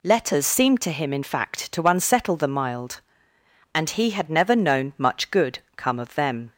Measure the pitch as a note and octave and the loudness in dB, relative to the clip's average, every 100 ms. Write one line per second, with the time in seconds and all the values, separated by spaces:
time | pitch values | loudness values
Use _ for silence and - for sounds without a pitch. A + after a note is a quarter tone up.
0 | F3+ A3+ - D3 C#3+ - C4 B3+ - D3 | 2 2 2 0 2 2 4 4 0 -4
1 | D3 C#3 C#3 C3+ G#2+ - - - E3 F3+ | -4 -4 -4 -4 -4 -6 -8 0 2 2
2 | - A#3+ G#3+ E3 C#3+ C#3 C3 B2 B2 - | 2 2 2 -2 0 0 -4 -6 -10 -14
3 | _ _ _ _ _ _ _ D#3+ D#3+ - | _ _ _ _ _ _ _ -2 -2 0
4 | A3+ G3+ D#3+ D#3 F#3 A#3+ E3+ C3+ C#3 - | -2 -2 0 2 4 2 2 0 -2 -2
5 | C3 - - G3 C#3 - _ - B2+ A#2+ | -2 -2 -2 0 0 -4 _ -6 -4 -4
6 | A#2+ - C#3+ A#2 A#2 | -6 -2 -2 -4 -10